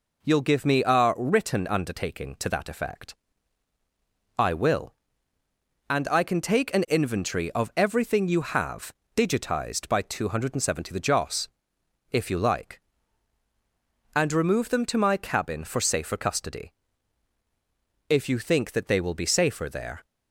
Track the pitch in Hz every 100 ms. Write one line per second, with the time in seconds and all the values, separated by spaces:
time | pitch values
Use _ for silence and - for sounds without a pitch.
0 | _ _ - 151 135 139 143 135 127 127
1 | 120 - 123 214 - 110 90 101 90 -
2 | 87 - 67 69 95 73 - 80 65 -
3 | - - _ _ _ _ _ _ _ _
4 | _ _ _ - 104 82 131 131 - _
5 | _ _ _ _ _ _ _ _ _ 139
6 | 143 156 175 175 - 226 277 196 - 160
7 | 139 107 90 92 85 113 110 - 202 233
8 | 233 214 190 170 147 127 139 - - -
9 | _ - 226 120 - 80 60 57 - 107
10 | - - 107 110 131 135 - 80 - 92
11 | 107 139 73 - - _ _ _ _ _
12 | _ 123 - 90 113 80 - - _ _
13 | _ _ _ _ _ _ _ _ _ _
14 | _ 147 156 156 165 214 233 247 233 226
15 | 202 196 - 101 85 78 80 123 - 82
16 | 80 104 101 - - - - _ _ _
17 | _ _ _ _ _ _ _ _ _ _
18 | _ 147 - 123 - 165 107 117 - 98
19 | 87 85 85 - 170 - 73 67 60 71
20 | _ _ _